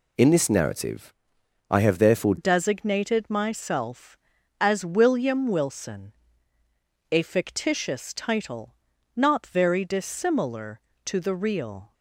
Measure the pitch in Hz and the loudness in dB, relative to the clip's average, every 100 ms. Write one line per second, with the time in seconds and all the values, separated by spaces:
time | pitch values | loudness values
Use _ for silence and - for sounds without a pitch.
0 | _ - 131 165 - 98 73 57 - 55 | _ 4 6 6 4 2 2 -4 -8 -10
1 | - _ _ _ _ _ _ 101 107 87 | -16 _ _ _ _ _ _ 2 2 6
2 | 107 117 107 95 190 180 190 208 214 196 | 4 4 2 0 2 0 0 -4 -2 -4
3 | 202 226 214 208 214 220 - 151 117 127 | -2 -4 -2 -4 -4 -8 -6 -6 -6 -12
4 | - _ _ _ _ _ 202 208 175 185 | -20 _ _ _ _ _ 0 0 -2 4
5 | 240 247 262 269 262 175 139 - - 101 | 4 4 -2 -2 0 0 -2 -6 -14 -14
6 | 101 _ _ _ _ _ _ _ _ _ | -16 _ _ _ _ _ _ _ _ _
7 | _ 160 160 185 - - 311 302 - 131 | _ 0 0 -4 -4 -4 -2 -2 -4 -8
8 | - - - 220 - 117 113 _ _ _ | -8 -10 -4 -4 -4 -12 -12 _ _ _
9 | _ - 285 294 - 180 180 180 190 190 | _ 0 2 2 0 2 2 2 -2 -4
10 | - - 359 285 139 113 107 107 _ _ | -6 -6 -2 0 -2 -6 -12 -14 _ _
11 | - 190 185 180 214 196 117 98 104 _ | -6 -4 -4 -4 -4 -4 -6 -12 -18 _